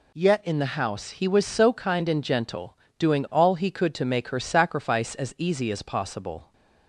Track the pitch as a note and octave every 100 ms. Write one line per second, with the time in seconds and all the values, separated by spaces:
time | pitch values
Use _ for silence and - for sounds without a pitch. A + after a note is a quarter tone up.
0 | _ D3+ F#3 G#3 E3+ D3+ C#3 D3+ A#2+ G2+
1 | - - F#3 G3+ G3 - A3+ A#3+ G3 F3
2 | E3+ D#3 B2+ B2+ A2+ - F2+ _ _ _
3 | D#3+ C#3+ C3+ D3+ F3 F3 F#3+ - E3+ -
4 | B2+ B2 - B2+ - E3+ E3 D3 - A#2
5 | A2+ - C3 - E3+ C#3+ A#2 G2+ - A2
6 | F#2+ - F#2+ D#2+ - _ _ _